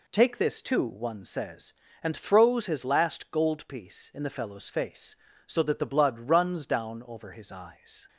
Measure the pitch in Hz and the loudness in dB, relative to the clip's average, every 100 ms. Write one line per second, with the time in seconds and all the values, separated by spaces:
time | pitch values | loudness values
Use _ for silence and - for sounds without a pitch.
0 | _ - 247 - 165 - - 247 123 107 | _ 4 4 6 2 2 2 0 0 -4
1 | 117 107 92 135 98 85 - - _ - | -6 -4 -4 -4 -4 -8 -10 -10 _ -8
2 | 165 156 - 208 233 247 202 147 127 143 | -6 -6 4 6 6 4 -2 -2 2 2
3 | 165 - - 156 160 151 - 131 92 - | 2 -2 -4 0 0 0 -8 -12 -8 -6
4 | - 143 147 - 110 101 - 160 113 - | -6 -6 -6 -6 -8 -6 -4 -2 -4 -4
5 | - - _ _ - 165 147 147 127 139 | -4 -6 _ _ -2 0 0 0 0 2
6 | 143 117 120 165 180 180 147 123 113 113 | 2 0 2 2 4 -4 -2 -2 -2 -8
7 | 120 113 98 113 101 95 87 - - - | -10 -12 -12 -10 -10 -10 -12 -16 -10 -10
8 | - | -10